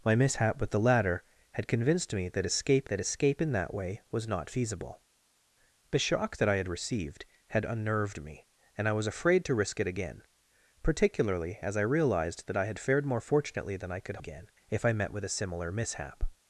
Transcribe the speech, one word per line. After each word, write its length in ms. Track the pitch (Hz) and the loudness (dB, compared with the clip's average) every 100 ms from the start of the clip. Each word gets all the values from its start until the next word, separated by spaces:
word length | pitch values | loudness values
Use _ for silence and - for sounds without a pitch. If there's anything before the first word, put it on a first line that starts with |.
My 120 | 113 | 4
mishap 440 | 110 135 - 110 - | 4 4 4 0 0
with 120 | 104 | 0
the 80 | 107 | 4
ladder 440 | 117 123 98 87 _ _ _ | 6 6 4 0 _ _ _
had 160 | - 113 | -8 -2
convinced 460 | 117 120 175 - | 2 2 2 0
me 140 | 104 90 | -4 -2
that 160 | 101 | -2
escape 440 | 95 - - 135 | 0 -2 2 2
that 160 | - 98 | 2 -4
escape 420 | 95 - 143 139 | -4 2 2 2
in 120 | 160 | 0
that 200 | 110 87 | 0 -2
way 280 | 107 92 104 _ | -4 -6 -8 _
was 160 | 117 113 | -4 -2
not 240 | 95 71 | -4 -2
feasible. 500 | 127 113 92 92 - _ _ _ _ _ _ _ _ _ | -2 -2 -4 -10 -14 _ _ _ _ _ _ _ _ _
The 80 | 147 | -2
shock 400 | - - 214 - | 2 0 -2 0
that 120 | 107 | 2
I 80 | 98 | 2
had 100 | 92 | 0
received 580 | 85 - 117 76 - - _ _ | -6 -4 -4 -4 -10 -20 _ _
had 180 | 110 104 | -2 -2
unnerved 560 | 113 110 107 104 90 | -4 0 0 -2 -6
me 240 | 73 73 _ _ _ - | -14 -16 _ _ _ -4
and 100 | 107 | 0
I 60 | |
was 140 | 107 107 | 0 -2
afraid 380 | - 170 180 - | 0 4 4 2
to 100 | 120 | 0
risk 240 | 98 - | 0 0
it 80 | 95 | -4
again, 340 | 92 87 - - _ _ _ _ _ | -2 -8 -10 -20 _ _ _ _ _
particularly 760 | - - 202 - 110 90 85 101 | -2 4 2 4 2 2 -2 -4
as 160 | 101 104 | -2 0
I 40 | |
realized 680 | 104 151 143 90 82 - - | 2 2 2 2 0 -4 -4
that 100 | 98 | -2
I 80 | 98 | -2
had 140 | 98 | -4
fared 260 | - 139 143 | 0 2 2
more 160 | 120 | -4
fortunately 560 | - 147 147 - - 95 | 2 2 2 -8 -6 -6
than 140 | 90 | -6
I 80 | 90 | -8
could 180 | - 98 | -8 -10
again 300 | 80 76 95 _ _ | -10 -14 -18 _ _
if 160 | 110 | 0
I 80 | 120 | 2
met 200 | 110 98 | 2 -2
with 120 | 104 | -2
a 40 | 98 | -4
similar 420 | - 98 85 85 | -4 -4 -4 -4
mishap. 600 | 104 113 - 71 - - - | -4 -4 -6 -10 -2 -2 -2